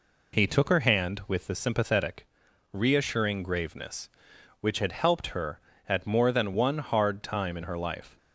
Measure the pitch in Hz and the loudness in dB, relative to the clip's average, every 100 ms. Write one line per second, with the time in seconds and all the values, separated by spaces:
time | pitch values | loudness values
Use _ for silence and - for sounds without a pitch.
0 | _ _ _ - 101 - - 175 120 104 | _ _ _ 2 4 4 4 4 4 2
1 | 90 101 - - - 90 123 117 113 107 | 2 -4 -2 -2 -2 -4 -2 0 2 2
2 | 82 - _ _ _ _ _ 98 120 143 | 0 -8 _ _ _ _ _ -2 2 2
3 | 139 117 104 101 90 87 82 - - - | 0 0 0 -2 -2 -2 -2 -8 -12 -12
4 | - _ - - - _ 107 - 98 - | -14 _ -20 -20 -20 _ -4 0 -4 0
5 | 170 170 - 92 78 - _ _ - 95 | 0 0 -4 -6 -6 -8 _ _ -2 -2
6 | - 110 123 123 104 98 127 147 127 110 | 2 2 4 2 0 0 0 -2 0 2
7 | 104 101 - 104 92 87 85 87 85 85 | 2 -2 -6 -4 -4 -6 -6 -4 -4 -6
8 | - - _ | -12 -20 _